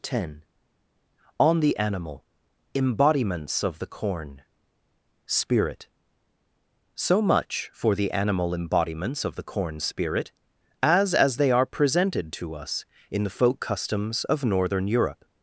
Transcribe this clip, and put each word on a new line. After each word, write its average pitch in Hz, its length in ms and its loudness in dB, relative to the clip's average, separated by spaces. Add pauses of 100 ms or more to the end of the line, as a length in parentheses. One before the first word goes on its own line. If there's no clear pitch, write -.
Ten, 80 420 -4 (960)
On 165 200 4
the 151 180 2
Animal 90 480 -4 (480)
Embodiments 127 880 2
of 90 160 -2
the - 80 -6
Corn 78 560 -6 (840)
spirit - 600 -2 (1040)
SO - 280 0
much 160 500 0
for 107 240 2
the 98 180 0
animal 92 420 0
embodiments 85 720 -2
of 80 80 -4
the - 80 -8
corn 82 360 -4
spirit 87 540 -4 (500)
as 180 300 2
as 135 240 4
they 139 140 2
are 127 160 4
presented 143 680 0
to 80 220 -8
us - 320 -8 (240)
in 104 140 0
the 95 120 -4
folk 127 260 2
customs 107 680 -4
of 143 180 0
Northern 95 420 2
Europe. 104 380 0 (180)